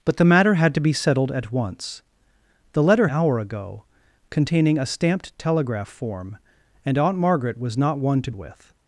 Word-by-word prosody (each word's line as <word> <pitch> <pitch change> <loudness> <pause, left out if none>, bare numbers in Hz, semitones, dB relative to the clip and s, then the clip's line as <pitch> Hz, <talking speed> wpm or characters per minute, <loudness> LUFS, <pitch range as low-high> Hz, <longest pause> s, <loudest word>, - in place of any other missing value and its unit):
But 160 - 0
the 175 - +5
matter 185 +5 +6
had 165 -3 +3
to 165 - 0
be 155 0 +2
settled 135 -2 +1
at 125 -5 -6
once. 120 -8 -6 0.7
The 150 - +2
letter 210 +3 +5
hour 150 - +1
ago, 105 -1 -10 0.4
containing 155 0 +1
a 135 - -2
stamped 170 +8 -3
telegraph 130 -11 -2
form, 100 -3 -10 0.5
and 135 0 -1
Aunt 180 +6 +1
Margaret 165 -10 0
was 120 -1 -6
not 145 +1 0
one 135 0 0
to 135 - -7
with. 95 -5 -18
140 Hz, 175 wpm, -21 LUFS, 120-165 Hz, 0.7 s, matter